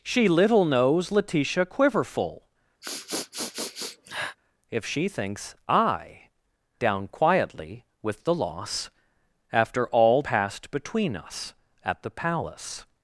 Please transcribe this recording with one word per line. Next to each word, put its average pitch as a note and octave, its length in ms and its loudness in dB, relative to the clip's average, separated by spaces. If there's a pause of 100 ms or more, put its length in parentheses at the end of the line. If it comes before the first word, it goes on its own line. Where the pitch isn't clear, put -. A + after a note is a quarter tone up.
She A#3 240 2
little F#3+ 380 6
knows C#3+ 460 4
Letitia F3+ 560 0
Quiverful, F#3 760 0 (2250)
if A2 140 -4
she D#3 220 -4
thinks G2+ 480 -6 (140)
I D#3 540 -2 (580)
down G2 260 0
quietly A#2 760 -2 (180)
with G#2+ 240 -6
the E3+ 100 0
loss F#2+ 560 -6 (640)
after A2+ 360 0
all A#2+ 340 4
passed G2+ 480 -4
between D3 460 -4
us - 380 -14 (280)
at - 200 -4
the A2+ 80 -8
palace. - 760 -8 (180)